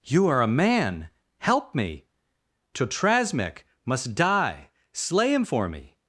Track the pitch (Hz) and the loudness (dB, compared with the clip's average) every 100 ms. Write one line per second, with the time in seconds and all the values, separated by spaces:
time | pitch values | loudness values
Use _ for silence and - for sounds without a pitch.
0 | - 151 190 131 113 123 202 240 120 85 | 2 2 4 4 2 4 2 2 0 -4
1 | 80 _ _ _ - 262 - 139 95 73 | -10 _ _ _ 0 0 0 -4 -4 -6
2 | _ _ _ _ _ _ _ - 127 - | _ _ _ _ _ _ _ -6 -4 0
3 | 196 240 226 147 87 - _ _ - 127 | 2 2 0 -4 -6 -8 _ _ -6 -4
4 | 123 104 175 202 139 76 - _ _ - | -4 0 2 2 0 -6 -18 _ _ -10
5 | - 185 247 285 233 123 92 76 71 _ | -2 0 2 0 0 0 -2 -6 -16 _